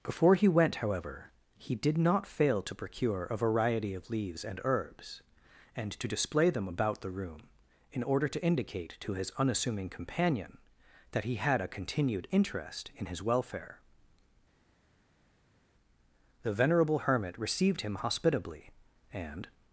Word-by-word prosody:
Before 175 +3 +6
he 195 +2 +6
went, 165 -3 +6
however, 100 -6 -5 0.3
he - - -5
did 150 +7 +1
not 175 +4 +4
fail 135 - +2
to 95 - -7
procure 100 -2 -3
a 115 - -4
variety 110 -2 +1
of 95 +3 -11
leaves 100 -8 -4
and - - -8
herbs, - - -2 0.5
and 105 -2 -5
to 120 - -5
display 150 - +3
them 100 - -3
about 105 +4 -1
the 95 - -6
room 90 -5 -9 0.4
in 125 - -4
order 140 +3 +2
to 175 - -6
indicate 105 - -1
to 105 - -4
his 95 0 -4
unassuming 120 -7 +1
companion 125 - -2 0.5
that 105 - -2
he 125 0 -2
had 100 - +2
a - - -4
continued 125 - -2
interest 200 +1 0
in 95 - -8
his 90 0 -7
welfare. 125 +3 -2 2.6
The - - -1
venerable 155 +5 +4
hermit 110 -10 +1
received 185 - +1
him 105 -2 -5
hospitably, - - -1 0.4
and - - -9
115 Hz, 145 wpm, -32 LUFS, 95-150 Hz, 2.6 s, Before